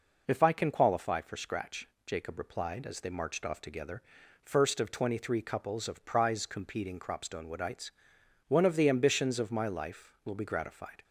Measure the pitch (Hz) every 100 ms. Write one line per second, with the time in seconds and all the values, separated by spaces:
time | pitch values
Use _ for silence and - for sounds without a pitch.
0 | _ _ - 127 160 165 160 - 120 87
1 | - 85 - - - 87 - - - _
2 | - 92 - 85 - - 85 98 - -
3 | 92 90 78 - - 78 - 80 73 92
4 | _ - - _ - 143 139 - 113 -
5 | 123 117 - 117 - - 104 113 107 -
6 | - 117 113 110 - - 95 113 92 90
7 | - 87 - 85 80 85 90 - - _
8 | _ _ _ _ _ 147 185 160 147 127
9 | 135 - 131 117 104 117 110 87 78 -
10 | - _ - 101 104 85 78 - - -
11 | _